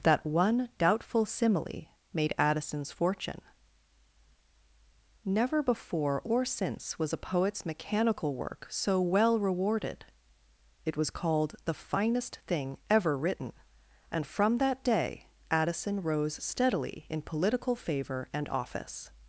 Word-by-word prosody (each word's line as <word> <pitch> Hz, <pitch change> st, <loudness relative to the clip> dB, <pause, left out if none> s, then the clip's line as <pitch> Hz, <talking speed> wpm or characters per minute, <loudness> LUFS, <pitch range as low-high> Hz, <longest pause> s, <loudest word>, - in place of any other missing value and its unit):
That 155 Hz, -1 st, +5 dB
one 205 Hz, +11 st, +3 dB
doubtful 215 Hz, +6 st, +3 dB
simile 210 Hz, -8 st, 0 dB, 0.2 s
made 155 Hz, -2 st, +1 dB
Addison's 150 Hz, -1 st, +1 dB
fortune. 185 Hz, +3 st, -2 dB, 1.8 s
Never 230 Hz, +9 st, +2 dB
before 165 Hz, -, 0 dB
or 235 Hz, +3 st, +2 dB
since 205 Hz, -7 st, -3 dB
was 160 Hz, -2 st, -1 dB
a -, -, 0 dB
poet's 190 Hz, +1 st, -1 dB
mechanical 210 Hz, -1 st, 0 dB
work 130 Hz, -, -7 dB
so 190 Hz, -2 st, +1 dB
well 205 Hz, +6 st, +4 dB
rewarded. 200 Hz, +2 st, -1 dB, 0.8 s
It 160 Hz, -2 st, -2 dB
was 155 Hz, 0 st, +1 dB
called 155 Hz, -3 st, 0 dB
the 165 Hz, -, -1 dB
finest 230 Hz, +9 st, -1 dB
thing 135 Hz, -6 st, -2 dB
ever 175 Hz, -10 st, +5 dB
written, 170 Hz, +7 st, -2 dB, 0.6 s
and 160 Hz, -3 st, -2 dB
from 210 Hz, +9 st, +3 dB
that 265 Hz, 0 st, +1 dB
day 225 Hz, -8 st, +1 dB, 0.2 s
Addison 170 Hz, +5 st, +1 dB
rose 150 Hz, -2 st, -1 dB
steadily 255 Hz, -10 st, 0 dB
in 155 Hz, -1 st, -3 dB
political 215 Hz, -, 0 dB
favor 135 Hz, -, -4 dB
and 150 Hz, 0 st, -3 dB
office. -, -, -5 dB
180 Hz, 120 wpm, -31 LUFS, 155-220 Hz, 1.8 s, That